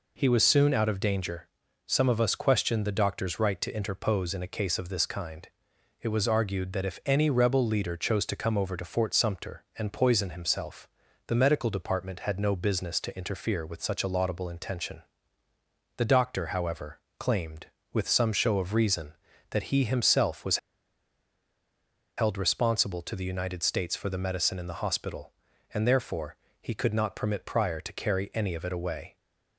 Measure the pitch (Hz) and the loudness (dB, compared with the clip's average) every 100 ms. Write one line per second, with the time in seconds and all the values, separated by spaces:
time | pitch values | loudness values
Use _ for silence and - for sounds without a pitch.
0 | _ - 135 120 - 143 143 127 107 98 | _ 0 4 4 6 6 4 4 2 2
1 | 104 98 90 85 - _ _ _ - - | 0 0 -2 -8 -12 _ _ _ -4 2
2 | 131 110 113 - - 131 - 113 104 101 | 4 4 2 2 2 2 2 0 0 2
3 | 101 - 92 - 107 98 - 110 101 95 | 0 0 -4 2 0 0 -4 -4 -4 -2
4 | - 101 90 92 90 - 98 - 90 92 | 0 2 0 -4 -6 -2 -2 -2 -4 -4
5 | - - 85 80 - _ _ _ _ _ | -4 -4 -6 -10 -16 _ _ _ _ _
6 | 113 107 104 110 104 95 92 98 92 - | -2 0 2 2 2 0 0 -2 -2 -4
7 | - 139 151 123 123 135 117 107 90 85 | 0 2 4 4 4 4 2 2 0 -4
8 | - 107 - 101 113 104 95 90 87 - | 0 0 0 -2 0 0 0 -4 -4 0
9 | 110 - 113 95 - 82 _ - 107 - | 0 2 0 -2 -8 -12 _ -4 -4 2
10 | 127 110 95 82 87 - 78 - - _ | 4 4 0 -4 -2 -2 -4 -10 -20 _
11 | _ _ - 120 135 151 117 101 - 95 | _ _ -2 4 4 4 0 -2 -2 -2
12 | 92 92 - 95 104 95 101 92 90 - | -2 -6 -4 0 0 2 0 0 -2 -4
13 | - 95 90 98 - 92 80 85 - 101 | -4 -6 -6 -4 -2 -2 -4 -6 -4 -2
14 | 95 92 92 87 90 85 - 90 - 78 | 0 0 0 -2 -6 -6 -6 -6 -6 -10
15 | _ _ _ _ _ _ _ _ _ - | _ _ _ _ _ _ _ _ _ -4
16 | 117 131 123 - 85 95 87 80 76 - | 4 4 4 -2 -2 -2 -2 -4 -8 -12
17 | _ _ - 107 80 78 - _ _ 117 | _ _ 0 0 -2 -10 -16 _ _ -2
18 | - - 113 104 120 101 92 110 110 92 | 0 2 2 2 2 2 2 2 2 0
19 | 78 - _ _ _ 107 - 135 113 127 | -6 -14 _ _ _ -2 2 2 2 2
20 | - 135 98 - 95 - _ _ _ _ | 2 2 2 0 -4 -4 _ _ _ _
21 | _ _ _ _ _ _ _ _ _ _ | _ _ _ _ _ _ _ _ _ _
22 | _ - 110 98 92 - 117 113 101 87 | _ -2 -2 0 -2 0 0 2 -2 -4
23 | - 92 92 92 92 90 - - 90 - | -6 -4 -2 -2 -4 -2 -2 -2 -2 -4
24 | 98 92 92 92 - 92 87 85 98 - | -4 -2 -2 -2 -2 -2 -6 -4 -4 -4
25 | 92 80 - _ _ _ _ 107 113 131 | -6 -8 -12 _ _ _ _ 0 2 2
26 | - 87 76 - _ _ - 110 113 110 | 0 -6 -6 -12 _ _ -6 -2 0 2
27 | 107 - 107 104 - 120 98 80 - - | 0 -2 -2 -2 -2 0 0 -2 -8 -6
28 | 110 95 98 113 101 82 87 87 87 78 | -2 0 -2 -2 -2 -2 -4 -4 -4 -6
29 | 76 _ _ _ _ | -10 _ _ _ _